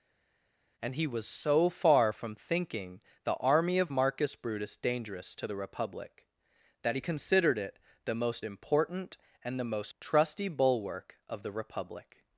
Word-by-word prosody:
And 120 Hz, +3 st, -5 dB
he 160 Hz, 0 st, 0 dB
was 115 Hz, -4 st, -2 dB
so 155 Hz, +4 st, +6 dB
far 150 Hz, -, +5 dB
from 110 Hz, -1 st, -8 dB
thinking 105 Hz, -, -4 dB, 0.2 s
the -, -, 0 dB
army 165 Hz, +8 st, +3 dB
of 180 Hz, -5 st, +1 dB
Marcus 135 Hz, +2 st, +1 dB
Brutus 105 Hz, -3 st, -5 dB
dangerous 110 Hz, -7 st, -3 dB
to -, -, -5 dB
the 105 Hz, -, -6 dB
republic, 100 Hz, -1 st, -7 dB, 0.6 s
that 120 Hz, +2 st, 0 dB
he -, -, -1 dB
considered 165 Hz, -, +4 dB
it 100 Hz, -1 st, -6 dB, 0.3 s
the -, -, -2 dB
most 115 Hz, 0 st, -2 dB
important 155 Hz, -, -1 dB, 0.3 s
and 125 Hz, +1 st, -4 dB
the 125 Hz, -, -2 dB
most 105 Hz, -2 st, -4 dB
trusty 155 Hz, +6 st, +2 dB
bulwark 130 Hz, -, 0 dB
of 100 Hz, -, -8 dB
the -, -, -6 dB
republic. 110 Hz, +1 st, -9 dB
130 Hz, 150 wpm, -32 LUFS, 110-155 Hz, 0.6 s, so